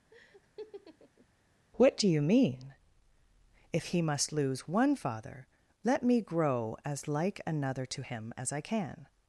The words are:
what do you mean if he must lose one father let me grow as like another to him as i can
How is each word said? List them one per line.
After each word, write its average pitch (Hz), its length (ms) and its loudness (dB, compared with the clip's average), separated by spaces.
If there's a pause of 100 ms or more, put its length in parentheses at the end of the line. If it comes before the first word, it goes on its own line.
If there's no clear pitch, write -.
(1800)
what - 200 6
do 214 100 2
you 156 140 4
mean 151 520 4 (1000)
if 160 140 -2
he 175 140 0
must 151 300 -2
lose 135 340 -2
one 254 300 2
father 127 540 -6 (360)
let - 200 2
me 240 180 4
grow 139 640 0
as 143 240 -6
like 156 380 -2
another 135 400 -2
to - 160 -10
him 117 360 -8
as 123 160 -6
i 143 80 -4
can 151 480 -6 (200)